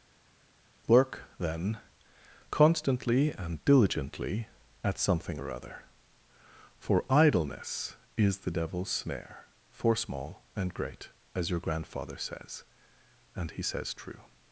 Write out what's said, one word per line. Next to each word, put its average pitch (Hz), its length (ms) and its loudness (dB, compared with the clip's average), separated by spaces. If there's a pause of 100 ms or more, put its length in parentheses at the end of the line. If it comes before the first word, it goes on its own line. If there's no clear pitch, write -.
(840)
Work, 131 360 6 (160)
then, 87 400 -2 (720)
constantly 139 800 2
and 85 340 -6
diligently, 101 840 4 (340)
at 98 160 0
something 82 420 -2
or 69 120 -6
other; 62 340 -12 (920)
for - 320 0
idleness 127 880 2 (200)
is 101 220 2
the - 120 -4
devil's 90 400 -4
snare - 560 -8 (240)
for 113 240 2
small 69 500 -6 (120)
and 92 180 -2
great, - 360 -8 (240)
as 85 140 -2
your 87 120 -2
grandfather 76 560 -6
says, - 480 -12 (720)
and 85 180 -4
he 87 100 -6
says - 320 -6
true." - 280 -14 (300)